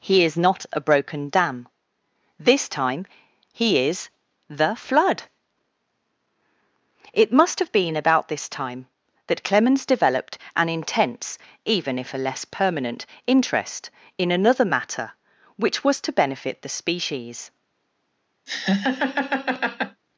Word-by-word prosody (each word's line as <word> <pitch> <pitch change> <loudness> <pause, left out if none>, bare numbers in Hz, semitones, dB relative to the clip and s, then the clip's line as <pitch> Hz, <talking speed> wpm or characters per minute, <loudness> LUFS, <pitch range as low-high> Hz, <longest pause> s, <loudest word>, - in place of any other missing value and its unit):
He 190 -3 +5
is 160 - -1
not 180 +3 +2
a 150 - -2
broken 145 0 +1
dam 140 -9 +1 0.7
this 255 +2 +4
time 135 +5 -3 0.5
he 230 -3 +3
is 155 +8 -1 0.4
the 155 +6 +1
Flood! 305 +9 +2 1.9
It 445 -1 +4
must 315 +7 +5
have 370 -3 -2
been 175 -6 +2
about 160 +1 +3
this 155 - -6
time 130 -2 -8 0.4
that - - -2
Clemens 245 +7 +4
developed 175 - +1 0.2
an 170 0 +3
intense, 165 -1 -2 0.3
even 160 -12 0
if 130 +2 -8
a 130 0 -4
less 130 -1 -4
permanent, 155 -12 -2 0.2
interest 255 0 +1 0.3
in 180 -1 +1
another 215 +8 +4
matter - - -2 0.5
which - - 0
was 280 0 +3
to 315 - -5
benefit 135 -1 -1
the 140 - -11
species. 135 -9 -4
165 Hz, 115 wpm, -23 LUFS, 140-220 Hz, 1.9 s, He